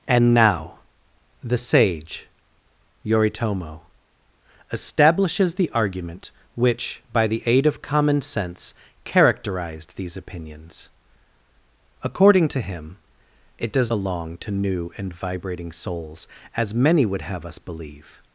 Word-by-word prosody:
And 120 Hz, -2 st, +5 dB
now 105 Hz, -9 st, +3 dB, 0.6 s
the 125 Hz, +1 st, 0 dB
sage, 85 Hz, -9 st, +2 dB, 0.8 s
Yoritomo, 105 Hz, -7 st, -1 dB, 0.9 s
establishes 170 Hz, +3 st, +3 dB
the 185 Hz, -3 st, 0 dB
argument 95 Hz, -6 st, -3 dB, 0.2 s
which, 120 Hz, 0 st, 0 dB
by 110 Hz, -1 st, +3 dB
the 110 Hz, +1 st, -3 dB
aid 130 Hz, +4 st, +4 dB
of 150 Hz, -, +1 dB
common 145 Hz, 0 st, +1 dB
sense, 90 Hz, -8 st, -3 dB, 0.3 s
characterized 85 Hz, -4 st, +1 dB
these 90 Hz, -1 st, -7 dB
opinions. 80 Hz, -3 st, -12 dB, 1.1 s
According 190 Hz, -3 st, +6 dB
to 135 Hz, -, -2 dB
him, 90 Hz, -4 st, -10 dB, 0.6 s
"It 115 Hz, -, -5 dB
does 125 Hz, -3 st, +1 dB
belong 90 Hz, -6 st, -4 dB
to 105 Hz, -, -8 dB
new 95 Hz, -3 st, -3 dB
and 95 Hz, -3 st, -7 dB
vibrating 90 Hz, -1 st, -7 dB
souls, 85 Hz, -2 st, -6 dB, 0.3 s
as 115 Hz, -2 st, -2 dB
many 140 Hz, +3 st, +4 dB
would 95 Hz, -1 st, -3 dB
have 90 Hz, -3 st, -8 dB
us 85 Hz, -, -8 dB
believe. 75 Hz, -4 st, -14 dB
100 Hz, 115 wpm, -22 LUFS, 85-120 Hz, 1.1 s, According